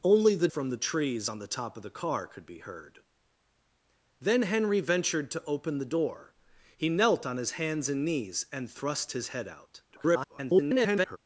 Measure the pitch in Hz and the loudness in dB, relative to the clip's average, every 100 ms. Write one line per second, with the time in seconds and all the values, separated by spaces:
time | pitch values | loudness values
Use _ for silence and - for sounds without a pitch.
0 | 180 214 214 196 165 156 135 120 - 165 | 8 8 8 6 2 2 -4 -2 -2 0
1 | 143 117 107 107 101 - 117 - 101 - | 0 -2 -4 -6 -8 -6 -6 -8 -12 -6
2 | 170 123 87 - 85 85 - 85 73 - | -2 -2 -4 -14 -16 -14 -12 -14 -16 -20
3 | _ _ _ _ _ _ _ _ _ _ | _ _ _ _ _ _ _ _ _ _
4 | _ _ 160 247 196 220 214 202 156 180 | _ _ 0 2 2 0 2 2 2 0
5 | 175 165 139 165 - 147 165 143 127 165 | 2 -2 -4 -8 -4 -4 -2 -4 -2 0
6 | 143 85 - _ _ - - _ 156 165 | 0 -4 -18 _ _ -20 -20 _ 0 4
7 | 226 175 135 123 120 - 160 156 139 139 | 4 4 0 -4 -4 -4 -2 -2 -2 -2
8 | 151 156 101 87 - 135 117 - 139 143 | 0 -2 -4 -6 -8 -10 -10 -6 -4 -4
9 | - 127 110 127 98 147 - - _ - | -4 -6 -6 -8 -8 -14 -20 -20 _ -4
10 | 160 170 135 - 131 185 143 262 214 202 | 2 2 0 -8 2 4 4 2 4 2
11 | 185 92 | 0 -4